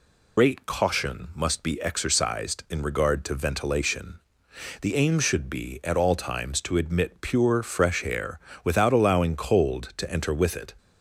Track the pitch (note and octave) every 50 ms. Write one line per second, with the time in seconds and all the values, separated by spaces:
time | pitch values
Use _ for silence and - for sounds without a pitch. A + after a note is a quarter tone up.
0 | _ _ _ _ _ _ _ A2 A#2+ C3+ B2+ - _ - - - - F#2 - -
1 | - C#2+ B1 - B1 C#2 - - D#2+ D#2 - - - E2 D2+ - - F2 - -
2 | - D#2 - - C2+ A1+ A1+ A1 G#1+ - - - - _ E2+ D#2 C#2+ D2+ D2 D2
3 | D2+ D2 D2 C#2 C#2 - D2 C2+ D#2 D2 C#2+ - - C#2+ C#2+ D2 C#2+ - - C2+
4 | - - - - _ _ _ _ _ _ - - - - - - - G2+ - C#3+
5 | C#3 D#3 D#3+ D#3+ C3+ - - E2+ C#2 B1+ C2 B1 A#1 B1 C2 - - E2 E2+ E2+
6 | F2 F#2 F2 - - - B1 B1 A#1+ C2+ C#2 - - - F2+ E2+ D#2+ D#2 E2+ F2
7 | F2 - - _ - - - B2 A#2+ A#2+ A#2 A#2 A2+ - - - F2+ F2 E2+ -
8 | - C#2 B1 A#1 A1+ - F#2 - _ - - - _ - F2+ G#2 G#2 A#2 C3 A#2+
9 | G#2+ G2+ F#2+ F2 F2 E2 D#2+ D2 - - G#2+ G2 D#2 C2+ B1+ B1+ B1+ - - -
10 | - - F2+ D#2+ - - D2+ D2+ F2+ E2 - - - - - _ _ _ _ _